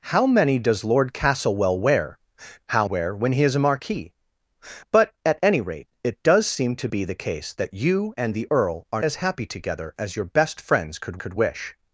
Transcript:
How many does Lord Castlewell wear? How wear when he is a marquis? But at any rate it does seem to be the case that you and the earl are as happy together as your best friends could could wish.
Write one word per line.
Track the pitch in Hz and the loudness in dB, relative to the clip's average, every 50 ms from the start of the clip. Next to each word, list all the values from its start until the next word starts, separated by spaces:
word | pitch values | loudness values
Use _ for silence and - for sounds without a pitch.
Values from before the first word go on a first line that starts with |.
How | - - 160 190 254 | -8 0 0 2 4
many | 269 254 220 165 139 135 127 | 6 6 4 6 4 2 2
does | 110 120 110 95 - | 2 2 2 2 2
Lord | 107 117 135 135 123 - | 2 4 4 2 0 -2
Castlewell | - 151 139 135 - - 117 98 101 101 92 92 92 | 0 0 0 0 2 0 0 2 2 2 2 2 2
wear? | 98 135 147 101 78 69 - _ _ _ _ _ - - - - _ | 2 2 2 2 0 -4 -10 _ _ _ _ _ -20 -20 -20 -20 _
How | - 120 113 107 | 0 0 2 2
wear | 98 92 90 82 90 104 | 2 0 -2 -2 -2 -2
when | 101 113 131 131 | -2 -2 0 2
he | 135 147 | 2 2
is | 143 127 | 2 2
a | 143 | 2
marquis? | 139 143 139 131 - - 214 143 82 - _ _ _ _ _ _ _ _ _ _ - - - - - _ | 2 2 0 0 -4 -8 -8 -8 -8 -14 _ _ _ _ _ _ _ _ _ _ -20 -20 -20 -20 -6 _
But | - 226 220 - _ _ _ | 4 4 4 4 _ _ _
at | 160 151 - | 0 0 2
any | - 202 202 139 | 2 2 2 2
rate | 98 87 82 73 69 _ _ _ - | -2 -4 -6 -8 -10 _ _ _ -4
it | 123 110 _ _ | -4 -4 _ _
does | 156 - - 220 | 4 4 4 4
seem | - - - 131 123 123 | 0 -2 -2 -2 -2 -2
to | - - | -4 -6
be | 113 - 101 95 | -4 -2 -2 -4
the | 87 92 | -4 -6
case | - - 98 85 73 - - - | -6 -6 -6 -6 -6 -8 -12 -6
that | - 92 - - | -6 -6 -6 -4
you | 98 120 170 185 190 208 214 220 | -2 0 0 0 0 -2 -4 -6
and | - 123 113 107 | -4 -4 -4 -2
the | 110 117 - | -4 -4 0
earl | 156 135 104 87 82 82 - _ | 0 0 0 0 -2 -6 -8 _
are | - 110 | -4 -2
as | - 156 - | -2 -2 -4
happy | - 180 190 185 - 110 | -4 -4 -4 -4 -4 -10
together | - - 95 - 95 82 78 80 78 _ | -10 -10 -10 -6 -6 -6 -6 -8 -12 _
as | - 107 101 - | -8 -8 -6 -6
your | 110 98 | -6 -8
best | 90 _ 151 156 156 - - | 0 _ 2 2 2 -2 -16
friends | - - 151 113 82 78 80 - | -2 0 0 0 0 -6 -10 -10
could | - - 87 | -10 -10 -10
could | 92 - 104 92 | -10 -12 -8 -2
wish. | 104 110 85 - - - - - _ _ _ | 0 0 0 -2 -8 -14 -14 -16 _ _ _